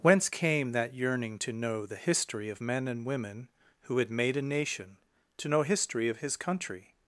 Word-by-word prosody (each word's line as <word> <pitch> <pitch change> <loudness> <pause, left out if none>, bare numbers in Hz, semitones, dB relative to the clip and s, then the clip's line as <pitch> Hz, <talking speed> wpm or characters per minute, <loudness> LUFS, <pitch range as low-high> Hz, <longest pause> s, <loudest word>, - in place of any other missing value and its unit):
Whence 190 +3 +8
came 150 -7 +2
that 120 +1 0
yearning 125 -4 -1
to 125 - -2
know 115 -2 -3
the - - -9
history 115 -11 +1
of 105 +3 -8
men 125 +2 -1
and 120 -2 -4
women 120 -3 -5 0.3
who 125 0 -1
had 120 -2 +2
made 120 +4 +2
a - - +2
nation; 140 -9 -2 0.4
to 155 - -4
know 150 +1 +5
history 195 - +2
of 115 0 -3
his 145 +1 -1
country? 180 - -5
125 Hz, 195 wpm, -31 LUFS, 115-145 Hz, 0.4 s, Whence